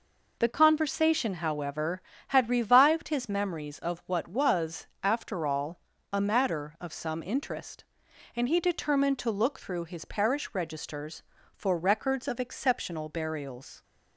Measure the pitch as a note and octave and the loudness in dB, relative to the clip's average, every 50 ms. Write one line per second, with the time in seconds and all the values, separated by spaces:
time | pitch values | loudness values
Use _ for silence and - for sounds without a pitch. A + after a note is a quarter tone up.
0 | _ _ _ _ _ _ _ _ A#3 A#3 - - D#4 D#4 D#4 D4+ D#4 - - - | _ _ _ _ _ _ _ _ 0 0 6 6 6 6 6 4 0 -2 0 2
1 | D#4+ D#4+ D#4+ - - G#3+ F#3 D#3+ E3+ D#3+ D3+ D3 C#3+ C#3+ D3 D3+ D3+ E3 F#3 F#3 | 2 2 2 2 0 -2 -4 -2 -2 -2 -2 0 -2 -2 -2 -2 -2 -2 -2 -4
2 | _ - - - - _ - C4+ A#3+ G#3+ B3 A#3+ A3+ G3 B3 B3+ C#4 D4+ D#4+ D#4+ | _ -20 -20 -20 -8 _ 4 4 4 4 0 0 4 6 8 8 8 8 4 0
3 | - - D#4 C4+ - - G3+ G3+ G3+ G3 F3 D#3 D3+ D3 D3 - - E3+ F3 - | 0 -2 -4 -2 -2 -2 -2 -2 0 -2 -2 -4 -6 -8 -8 -4 -4 -4 -4 -4
4 | _ - F#3 E3+ - - F3+ A#3+ D4 C4+ G3+ F3 E3 D#3+ E3 - - _ _ _ | _ -2 -2 -2 -2 -2 -2 2 2 4 4 2 0 -2 -4 -12 -16 _ _ _
5 | - G3 G#3+ A#3+ - - G#3+ F3 D#3+ C#3+ C#3 C#3 C#3+ D#3 F3 _ _ _ _ _ | 0 0 0 0 -2 -6 -4 -2 0 0 0 0 -2 -4 -8 _ _ _ _ _
6 | _ _ - G3+ G3+ G3+ G#3 A#3+ C4+ A#3 E3+ D3+ D3 D3+ D3+ _ F#3 D#3+ - - | _ _ -2 -2 0 2 2 2 2 0 -2 -4 -4 -8 -10 _ -10 -10 -10 -6
7 | - D#3+ D#3 E3 - - A3 C#4 - - D#3 - - - - - - _ _ _ | -4 -4 -4 -4 -4 -2 -4 -4 -2 -4 -8 -8 -8 -14 -18 -20 -20 _ _ _
8 | _ _ _ - - - _ A#3+ A#3+ B3 D#4+ F4 - F4+ F4 - - - C#4+ C#4 | _ _ _ -20 -20 -10 _ -4 -2 0 0 2 2 2 0 0 -2 0 2 4
9 | C#4 C#4 C#4 - - A#3+ G#3 G3 G#3+ C#4+ - - - - F#3 F3 E3+ D#3 F3 D#3+ | 4 2 0 0 -2 -2 2 2 2 0 0 -4 -8 -4 -4 -4 -4 -6 -8 -10
10 | - _ - - G3+ A3+ C4+ D4 - - - G3 E3+ D#3 D#3+ D3+ - - D#3 D3 | -8 _ -2 0 0 0 0 -2 -4 -6 -4 -4 -4 -4 -6 -10 -8 -8 -8 -8
11 | D3 D#3 - - _ _ _ _ - _ _ _ - G3 F3+ E3 E3 F#3 G#3+ - | -8 -8 -10 -14 _ _ _ _ -20 _ _ _ 0 0 0 2 2 2 0 2
12 | - C4+ C4+ B3+ - A3+ A#3+ A#3 B3 - - - - C4+ B3 - - - E3+ D#3+ | 2 -2 -2 0 -2 -6 -4 -4 -6 -6 -8 0 0 0 0 2 -2 -6 -6 -6
13 | D#3 D#3 - E3+ D#3+ D#3+ D#3 D3+ C#3+ C#3 B2+ B2+ C3+ - - - _ _ _ _ | -6 -6 -4 -4 -4 -2 -4 -4 -4 -6 -8 -10 -14 -16 -20 -20 _ _ _ _
14 | _ _ _ | _ _ _